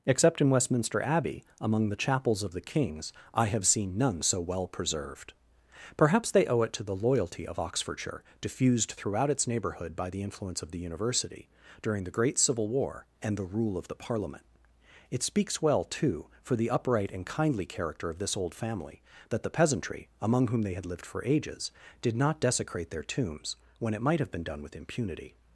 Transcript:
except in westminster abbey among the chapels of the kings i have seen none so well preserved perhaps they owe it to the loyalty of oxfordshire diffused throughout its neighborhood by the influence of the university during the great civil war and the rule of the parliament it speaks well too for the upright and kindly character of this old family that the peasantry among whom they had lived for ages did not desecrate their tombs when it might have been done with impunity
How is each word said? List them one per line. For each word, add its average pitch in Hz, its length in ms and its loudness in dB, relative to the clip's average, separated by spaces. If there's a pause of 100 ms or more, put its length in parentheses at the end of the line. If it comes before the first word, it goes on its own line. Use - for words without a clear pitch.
except 165 360 6
in 143 80 8
westminster 127 520 4
abbey 135 420 0 (160)
among 110 300 2
the 101 60 0
chapels 127 460 2
of 95 120 -4
the 90 80 -4
kings 80 520 -2 (220)
i 113 100 4
have 98 220 0
seen 98 320 2
none 117 240 2
so - 180 2
well 90 260 -2
preserved 73 680 -6 (640)
perhaps 202 360 4
they 196 160 6
owe 120 160 4
it 110 100 -2
to - 100 -8
the 101 120 -4
loyalty 107 500 0
of 87 140 -6
oxfordshire - 640 -6 (160)
diffused 120 540 2
throughout 110 360 0
its - 160 0
neighborhood 90 500 -4
by 92 140 -4
the 98 140 -6
influence 98 400 -6
of 78 80 -12
the 87 80 -6
university 90 720 -4 (340)
during 104 220 -2
the 90 60 -8
great 120 280 2
civil 113 280 2
war 110 380 -2 (160)
and 104 160 0
the 101 60 -2
rule 101 340 -2
of 82 120 -6
the - 60 -6
parliament 95 480 -4 (680)
it 123 100 -2
speaks - 400 0
well 131 220 4
too 90 440 -2 (140)
for - 140 0
the 113 140 0
upright 117 420 0
and 92 140 -8
kindly 143 400 0
character 85 440 -4
of 82 80 -6
this 95 200 -4
old 90 180 -4
family 101 480 -6 (260)
that - 140 -2
the - 80 -2
peasantry 139 580 0 (100)
among 123 280 2
whom 113 160 0
they 98 100 -2
had 92 120 -8
lived 87 200 -8
for - 200 -6
ages 127 460 0 (300)
did 117 140 0
not 143 240 2
desecrate 98 500 -2
their - 140 -6
tombs - 520 -4 (220)
when 113 160 0
it 107 80 -4
might 151 180 2
have 131 120 -2
been 82 120 -6
done 73 200 -6
with - 120 -14
impunity 76 600 -8 (200)